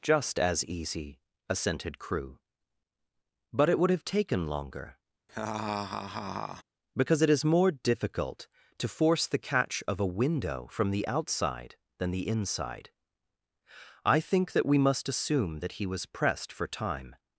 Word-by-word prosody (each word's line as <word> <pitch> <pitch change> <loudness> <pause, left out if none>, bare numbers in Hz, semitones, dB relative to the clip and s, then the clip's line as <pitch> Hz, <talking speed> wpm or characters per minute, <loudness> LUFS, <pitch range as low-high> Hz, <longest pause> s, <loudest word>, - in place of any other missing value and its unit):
"Just 155 -3 +3
as 90 -3 +3
easy," 80 -3 -6 0.3
assented - - -2
Crewe. 65 -1 -6 1.1
"But 145 +3 +5
it - - +5
would 185 +2 +4
have 185 -4 +2
taken 190 - 0
longer, 70 -3 -7 2.0
because 150 +4 +4
it 160 -1 +6
is 150 0 +5
more 175 +5 +6
difficult 120 -7 -2 0.3
to - - -1
force 160 0 +3
the - - -2
catch 130 -3 +1
of 100 -1 -2
a 95 -3 0
window 110 - -1
from 100 - 0
the 100 +1 -1
outside - - -2 0.2
than 90 -1 -2
the 90 0 -3
inside. 95 - -3 1.1
I 155 - +6
think 185 +3 +1
that - - +3
we 145 0 +5
must 135 -1 +3
assume 120 - 0
that 90 - -5
he 105 - -4
was 95 -1 -4
pressed - - -1
for - - -4
time." 65 0 -6
110 Hz, 140 wpm, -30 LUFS, -, 2.0 s, it